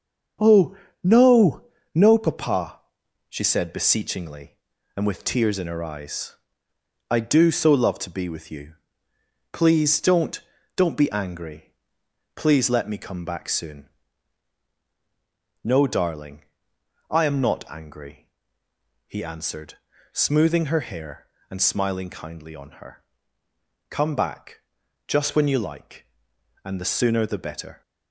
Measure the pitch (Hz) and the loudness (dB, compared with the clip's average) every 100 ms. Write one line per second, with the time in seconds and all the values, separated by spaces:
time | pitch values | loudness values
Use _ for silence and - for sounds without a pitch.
0 | _ _ _ _ 220 208 175 - - _ | _ _ _ _ 6 6 6 -4 -20 _
1 | 180 233 254 240 190 - _ _ _ 156 | 4 8 8 8 6 2 _ _ _ 4
2 | 208 226 196 - - 98 85 - _ _ | 6 6 2 -4 -2 -2 -2 -12 _ _
3 | _ _ _ - 107 101 85 87 - 113 | _ _ _ -6 -2 -2 -2 -2 -2 -2
4 | - 95 82 73 73 _ _ _ _ - | -4 -8 -10 -12 -16 _ _ _ _ -2
5 | 104 95 - 127 110 95 85 85 82 76 | -2 -2 -4 0 0 0 -6 -6 -6 -10
6 | 73 - - _ _ _ _ _ _ _ | -10 -12 -12 _ _ _ _ _ _ _
7 | _ 117 110 156 170 156 160 139 110 92 | _ -2 2 4 4 4 4 6 4 0
8 | - 92 90 82 - 76 76 80 _ _ | -8 -6 -6 -6 -10 -14 -14 -20 _ _
9 | _ _ _ _ _ - 165 165 147 - | _ _ _ _ _ 0 2 4 0 0
10 | - 180 160 - _ _ _ - 180 131 | 2 2 0 -8 _ _ _ -2 -2 2
11 | 147 104 95 87 82 76 _ _ _ _ | 0 0 -6 -8 -10 -12 _ _ _ _
12 | _ _ _ - 156 143 120 120 104 104 | _ _ _ -4 2 2 2 -2 -2 -10
13 | - 92 87 85 - - 80 71 71 _ | -8 -8 -6 -8 -6 -8 -8 -14 -20 _
14 | _ _ _ _ _ _ _ _ _ _ | _ _ _ _ _ _ _ _ _ _
15 | _ _ _ _ _ _ 113 131 143 107 | _ _ _ _ _ _ 0 2 2 0
16 | 87 78 73 76 _ _ _ _ _ _ | -4 -6 -14 -18 _ _ _ _ _ _
17 | _ 165 156 143 123 85 - 78 78 76 | _ 0 0 2 0 0 -6 -14 -14 -14
18 | 71 73 _ _ _ _ _ _ _ _ | -16 -16 _ _ _ _ _ _ _ _
19 | _ 104 85 82 - 78 76 - _ _ | _ -10 -8 -8 -10 -10 -14 -20 _ _
20 | _ - - 147 160 165 147 156 - 87 | _ -6 0 2 2 0 -2 -4 -4 -10
21 | 78 73 _ _ _ 95 - 101 98 95 | -10 -14 _ _ _ -4 -2 0 -2 -2
22 | 92 - 82 82 78 78 71 - - - | -6 -12 -14 -12 -14 -14 -16 -18 -20 -20
23 | _ _ _ _ _ _ _ _ _ - | _ _ _ _ _ _ _ _ _ -2
24 | 151 127 85 - - - _ _ _ _ | -2 0 -4 -6 -20 -20 _ _ _ _
25 | - 143 143 151 147 135 90 69 _ - | -2 -2 0 0 0 0 -2 -10 _ -20
26 | _ _ _ _ _ _ 95 95 90 - | _ _ _ _ _ _ -8 -6 -6 -2
27 | 120 113 110 101 76 - 78 - _ _ | 0 0 -2 -4 -8 -10 -16 -20 _ _
28 | _ | _